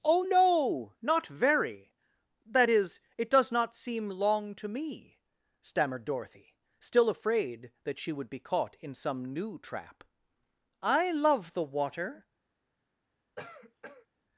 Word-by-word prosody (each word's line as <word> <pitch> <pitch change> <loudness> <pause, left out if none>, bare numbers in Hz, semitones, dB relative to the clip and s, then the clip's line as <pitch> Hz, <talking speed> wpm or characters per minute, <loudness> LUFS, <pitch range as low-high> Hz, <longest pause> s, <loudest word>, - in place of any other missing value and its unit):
"Oh, 330 +4 +4
no, 350 - +3
not 320 +7 +2
very 140 - +1 0.5
that 235 +2 +5
is, 205 -7 +3 0.2
it 230 0 -3
does 265 -1 +6
not 235 -1 0
seem 230 -2 -1
long 205 +2 0
to 210 - -9
me," 280 +8 -9 0.4
stammered 130 -5 -1
Dorothy - - -8 0.2
still 240 -2 +4
afraid 130 - -2
that 145 - -6
she 165 - -4
would 140 -2 -9
be 135 - -9
caught 175 +8 -3
in 150 -5 -12
some 130 -1 -2
new 195 +9 -6
trap. - - -12 0.8
"I 355 +2 +3
love 290 - +2
the 175 - -1
water." 145 - -5
215 Hz, 125 wpm, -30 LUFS, -, 0.8 s, does